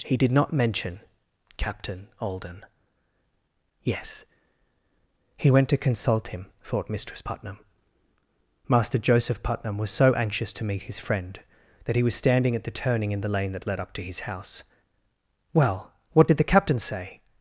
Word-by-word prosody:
"He 130 - 0
did 130 -2 +3
not 145 +2 +3
mention 115 - -1 0.6
Captain 100 +2 -8
Alden. 95 0 -9 1.2
Yes, - - -5 1.1
he 140 - +4
went 135 0 +5
to 140 - +3
consult 120 -3 0
him," 95 +2 -11 0.2
thought - - -5
Mistress - - -5
Putnam. - - -10 1.1
Master 120 +1 +3
Joseph 120 -1 +2
Putnam 110 -3 -4
was 105 -1 0
so 130 -2 +5
anxious 110 -1 -1
to 110 - -4
meet 100 -2 -4
his 100 - +1
friend, 95 -3 -5 0.4
that 115 - -2
he 120 - +3
was 120 -3 +6
standing 125 -2 +4
at 115 - -5
the - - -7
turning 115 -6 -1
in 100 - -3
the 105 +1 -4
lane 100 -1 -2
that 95 -2 -10
led 100 -2 -3
up 90 - -11
to 100 - -7
his 90 -1 -2
house. - - -7 0.9
"Well, - - +1 0.2
what 160 0 +7
did 160 - +5
the 155 - +1
Captain 185 -8 +5
say?" 95 -3 -3
115 Hz, 160 wpm, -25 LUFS, 100-125 Hz, 1.2 s, what